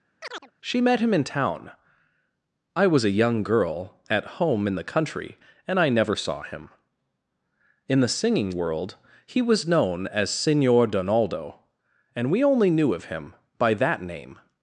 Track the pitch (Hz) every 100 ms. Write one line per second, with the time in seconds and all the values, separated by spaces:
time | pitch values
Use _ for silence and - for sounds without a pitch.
0 | _ _ 659 453 269 _ - 247 247 247
1 | 233 185 127 143 120 76 - - _ _
2 | _ _ _ _ _ _ _ 165 190 151
3 | 107 98 117 117 95 113 87 78 98 _
4 | _ 104 - - 170 110 101 92 82 160
5 | 156 - 85 - _ _ - 190 156 113
6 | 107 98 - 73 - 80 80 _ _ _
7 | _ _ _ _ _ _ _ _ - 135
8 | 120 - 226 202 98 87 82 80 95 -
9 | _ _ _ 247 233 214 160 170 101 87
10 | 95 104 98 - - 151 131 120 113 101
11 | 92 113 104 85 76 - _ _ _ _
12 | _ - 123 202 285 262 196 160 147 85
13 | - 82 76 - _ _ 117 104 135 147
14 | 90 80 64 - _ _